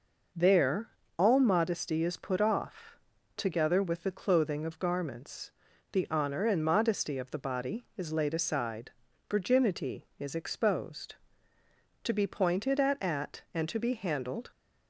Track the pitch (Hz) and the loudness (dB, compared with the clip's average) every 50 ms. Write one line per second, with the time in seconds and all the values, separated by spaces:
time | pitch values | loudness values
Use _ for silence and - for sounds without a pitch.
0 | _ _ _ _ _ _ _ 175 170 190 196 175 143 127 147 202 226 - _ _ | _ _ _ _ _ _ _ 2 4 6 6 6 6 4 2 -2 -4 -8 _ _
1 | _ _ _ - 180 220 254 277 269 220 190 175 165 160 170 - - - 160 160 | _ _ _ 2 4 6 6 6 6 4 4 2 2 0 -2 -6 -4 -4 -2 0
2 | 160 175 175 - - - 190 180 208 220 208 - - - - - - - - _ | 0 -2 -2 -6 -4 -4 0 0 2 0 0 -2 -4 -6 -12 -20 -20 -20 -20 _
3 | _ _ _ _ _ _ _ - - 190 156 170 156 156 170 190 202 170 170 - | _ _ _ _ _ _ _ -4 -4 -2 0 2 2 2 2 2 2 0 -4 -2
4 | - 196 185 - - - 185 165 156 143 147 147 156 165 160 _ - 175 175 180 | -2 -6 -6 -4 0 2 4 4 4 2 -2 -4 -4 -6 -4 _ -2 -2 0 -2
5 | 175 143 120 120 135 - - - - - _ _ _ _ _ _ _ _ - 196 | -2 -4 -6 -10 -12 -14 -14 -14 -16 -16 _ _ _ _ _ _ _ _ -2 -2
6 | 170 - 160 156 147 143 139 147 202 233 202 160 156 156 165 202 226 226 202 - | 0 0 0 0 0 0 -2 -2 0 0 0 2 2 2 2 4 2 2 0 -2
7 | - - 143 131 127 - - 139 - 135 127 127 120 123 180 247 - _ _ - | -4 -4 -4 -4 -6 -6 -8 -6 -4 -4 -4 -4 -4 -4 -6 -6 -10 _ _ -8
8 | 175 156 156 156 151 147 156 160 - - 160 139 120 117 110 110 127 - _ _ | -6 -4 -2 0 0 0 -2 -2 -4 -2 -2 -2 -2 -4 -6 -8 -12 -14 _ _
9 | _ _ _ _ _ _ - 208 180 - 247 262 262 208 170 - 160 131 107 - | _ _ _ _ _ _ -2 -2 2 4 4 4 4 2 0 -2 -6 -6 -6 -8
10 | - _ _ _ 143 139 143 165 160 - - - 226 214 180 127 104 - 151 - | -12 _ _ _ -8 -6 -6 -6 -6 -8 -4 0 2 2 2 0 -4 -8 -12 -14
11 | - - - _ - _ _ _ _ _ _ _ _ _ _ _ _ _ _ _ | -16 -16 -18 _ -20 _ _ _ _ _ _ _ _ _ _ _ _ _ _ _
12 | _ - 208 208 202 196 - - 196 175 175 190 - 269 277 269 269 269 277 - | _ -2 0 0 0 0 0 0 2 2 2 0 0 0 0 2 2 0 0 0
13 | - 180 156 143 147 - - - - _ - 170 160 160 - 220 208 240 254 - | -2 -2 -2 -2 -4 -6 -10 -20 -20 _ -4 -4 -4 -2 -2 -2 -2 -2 -2 -2
14 | - 180 151 135 123 123 135 214 254 - _ _ _ _ _ _ _ | -2 -2 -2 -2 -2 -4 -4 -6 -6 -10 _ _ _ _ _ _ _